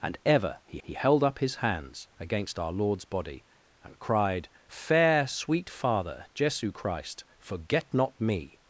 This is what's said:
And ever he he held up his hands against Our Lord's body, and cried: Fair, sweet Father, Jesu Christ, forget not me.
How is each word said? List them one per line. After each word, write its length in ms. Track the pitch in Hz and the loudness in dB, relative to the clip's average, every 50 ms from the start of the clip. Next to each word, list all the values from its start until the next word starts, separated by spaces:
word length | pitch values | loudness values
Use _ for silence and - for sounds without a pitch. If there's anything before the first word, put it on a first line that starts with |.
And 160 | - 82 85 - _ | -4 -4 -6 -2 _
ever 320 | 147 151 131 101 78 - - _ | 4 4 4 2 0 -6 -8 _
he 140 | - - - | -14 -14 -12
he 140 | - - - | -10 -10 -8
held 300 | - - 131 147 147 139 | 0 4 4 4 4 4
up 160 | 139 135 - | 0 0 0
his 160 | 139 131 - | -2 -2 -2
hands 520 | - - 113 95 80 71 65 - - - _ _ | -2 -2 0 0 -2 -4 -10 -14 -16 -18 _ _
against 400 | - 85 85 110 104 101 - - | -14 -6 -2 -2 -2 -2 -4 -4
Our 140 | 95 85 82 | -4 -4 -4
Lord's 320 | 87 98 104 104 104 92 - | -2 0 0 0 0 -2 -4
body, 400 | _ - 92 82 76 69 64 _ _ _ _ _ _ _ _ - | _ -6 -4 -4 -6 -12 -14 _ _ _ _ _ _ _ _ -20
and 160 | - - _ | -20 -18 _
cried: 480 | - - 113 107 104 98 92 90 90 - _ - _ | -2 2 4 4 4 2 0 -2 -4 -8 _ -20 _
Fair, 600 | - - - - - 160 165 165 160 156 151 139 | -18 -16 -14 0 4 6 6 8 6 6 4 2
sweet 400 | 131 - - - - 156 175 185 | 0 -4 -6 -2 0 0 0 0
Father, 580 | - - - - 123 113 101 90 85 67 65 - - _ | -6 -8 -2 0 2 2 2 0 -2 -8 -10 -14 -16 _
Jesu 380 | - 143 151 - - - 104 | 0 0 0 0 0 -4 -4
Christ, 520 | 90 - - 101 87 78 69 - - - - _ - | -4 -2 -2 -2 -2 -2 -6 -10 -14 -14 -18 _ -20
forget 480 | _ - - 98 87 80 - - 165 - _ | _ -10 -8 -8 -8 -2 0 -2 -2 0 _
not 280 | - 131 131 131 - - | 0 2 2 0 0 -2
me. 380 | 113 110 104 87 71 67 - _ _ | 0 0 0 0 -2 -8 -18 _ _